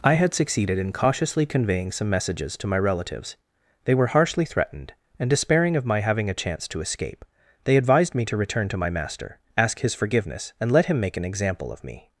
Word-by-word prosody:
I -, -, +7 dB
had 180 Hz, +1 st, +3 dB
succeeded 105 Hz, -, +1 dB
in 95 Hz, 0 st, -4 dB
cautiously 150 Hz, -, +1 dB
conveying 95 Hz, -11 st, -1 dB
some 105 Hz, +1 st, -3 dB
messages 95 Hz, -2 st, -2 dB
to -, -, -7 dB
my 95 Hz, -1 st, +1 dB
relatives. 95 Hz, -3 st, -3 dB, 0.5 s
They 130 Hz, -, +4 dB
were 130 Hz, -1 st, +4 dB
harshly 160 Hz, +5 st, +3 dB
threatened, 75 Hz, -, -4 dB, 0.3 s
and 125 Hz, -, -1 dB
despairing 160 Hz, +4 st, +4 dB
of 140 Hz, -4 st, 0 dB
my 105 Hz, -2 st, +1 dB
having 110 Hz, 0 st, 0 dB
a 95 Hz, -, -2 dB
chance 90 Hz, -3 st, -5 dB
to -, -, -6 dB
escape, -, -, -6 dB, 0.4 s
they 135 Hz, +1 st, +6 dB
advised 135 Hz, +6 st, +4 dB
me 120 Hz, -2 st, 0 dB
to 110 Hz, 0 st, -3 dB
return 105 Hz, 0 st, -1 dB
to 100 Hz, -, -4 dB
my 90 Hz, -1 st, -1 dB
master, 85 Hz, -4 st, -7 dB, 0.2 s
ask -, -, +2 dB
his -, -, +1 dB
forgiveness, -, -, -2 dB
and 115 Hz, +2 st, -1 dB
let 160 Hz, +5 st, +6 dB
him 175 Hz, -7 st, +1 dB
make 95 Hz, -4 st, -3 dB
an 90 Hz, -, -4 dB
example 95 Hz, 0 st, -3 dB
of -, -, -14 dB
me. -, -, -14 dB
110 Hz, 210 wpm, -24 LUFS, 95-145 Hz, 0.5 s, I